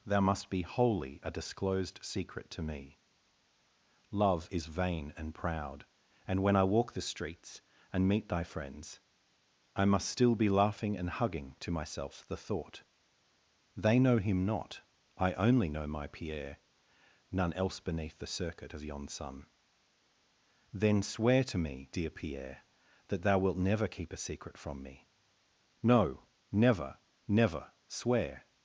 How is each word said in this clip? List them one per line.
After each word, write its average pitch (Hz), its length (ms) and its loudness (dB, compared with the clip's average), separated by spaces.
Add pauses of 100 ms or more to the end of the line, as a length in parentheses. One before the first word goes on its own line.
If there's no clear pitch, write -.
Thou 101 140 2
must 98 300 2
be 92 140 -2
wholly 85 580 0
a 82 100 -8
disclosed 95 720 -4
secret - 480 -8
to 87 120 -8
me; 73 340 -8 (1120)
Love 98 400 0
is 80 180 -4
vain 80 500 -4
and 78 180 -8
proud; 73 500 -6 (400)
and 95 160 0
when 98 140 4
I 95 80 6
walk 107 300 2
the 92 80 -6
streets, - 600 -10 (300)
and 95 160 2
meet 104 220 0
thy 85 160 -2
friends, 73 560 -12 (720)
I 98 100 4
must 101 220 4
still 120 300 4
be 107 120 4
laughing 104 480 2
and 90 140 -4
hugging 80 480 -4
to - 120 -8
myself 78 540 -6
the 95 120 -8
thought, - 460 -8 (920)
They 110 240 4
know 127 200 6
him 95 260 2
not; - 380 -4 (340)
I 92 160 2
only 110 360 4
know 76 160 -4
my 76 220 -6
Pierre; 73 520 -10 (680)
none 90 240 0
else 95 260 -2
beneath 80 400 -6
the - 100 -10
circuit - 460 -8
of 76 100 -10
yon 71 240 -8
sun. 69 380 -12 (1300)
Then, 104 280 4
swear 123 440 2
to - 120 -4
me, 69 340 -4
dear 80 180 -4
Pierre, 67 560 -10 (420)
that 92 140 -4
thou 98 180 4
wilt 95 160 2
never 98 320 2
keep - 240 -8
a 92 60 -10
secret - 400 -10
from 69 240 -10
me 67 260 -16 (760)
no, 110 420 6 (280)
never, 101 460 2 (320)
never; 101 420 2 (160)
swear!" 95 580 -2 (180)